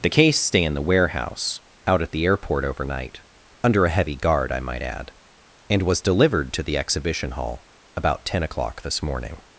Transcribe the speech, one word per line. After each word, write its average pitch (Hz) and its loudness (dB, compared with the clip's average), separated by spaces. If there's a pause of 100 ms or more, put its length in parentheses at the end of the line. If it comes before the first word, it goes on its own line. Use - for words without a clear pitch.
The 87 2
case 151 6
stay - 2
in 76 0
the 71 -2
warehouse 82 0 (260)
out 92 4
at 82 -6
the 80 0
airport 78 0
overnight 67 -6 (420)
under 104 4
a 82 4
heavy 80 0
guard, 69 0
I 64 -4
might 62 -6
add - -8 (560)
and 95 2
was 90 2
delivered 95 2
to - -4
the 73 -2
exhibition 71 -4
hall 62 -8 (300)
about - -2
ten 85 -2
o'clock 64 -6
this - -6
morning." 65 -6 (220)